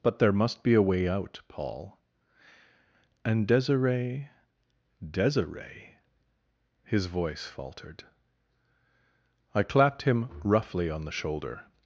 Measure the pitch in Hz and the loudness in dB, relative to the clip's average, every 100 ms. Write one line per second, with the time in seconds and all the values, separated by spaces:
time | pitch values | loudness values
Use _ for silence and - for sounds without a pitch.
0 | 120 - 110 101 113 - 123 113 95 92 | -2 4 4 4 0 0 4 6 6 2
1 | 90 98 90 - _ - 69 62 101 _ | 0 -2 -6 -14 _ -10 -8 -8 -14 _
2 | _ _ _ _ - - _ _ _ _ | _ _ _ _ -20 -20 _ _ _ _
3 | _ _ 113 110 107 123 131 135 127 127 | _ _ -2 0 4 2 4 2 2 0
4 | 123 131 139 _ _ _ _ _ _ _ | -4 -8 -12 _ _ _ _ _ _ _
5 | 78 87 117 147 87 - - - - _ | -6 0 2 0 -2 -8 -14 -18 -20 _
6 | _ _ _ _ _ _ _ _ - 107 | _ _ _ _ _ _ _ _ -2 -2
7 | 90 90 82 73 - - 67 - - 80 | 0 -4 -4 -6 -14 -12 -14 -14 -18 -18
8 | - _ _ _ _ _ _ _ _ _ | -20 _ _ _ _ _ _ _ _ _
9 | _ _ _ _ _ 107 101 139 139 - | _ _ _ _ _ -2 2 4 4 2
10 | 139 120 120 78 101 104 104 90 85 78 | 0 0 -2 -6 2 2 2 -4 -2 -4
11 | 78 - 80 76 69 58 - _ | -8 -6 -6 -6 -8 -12 -16 _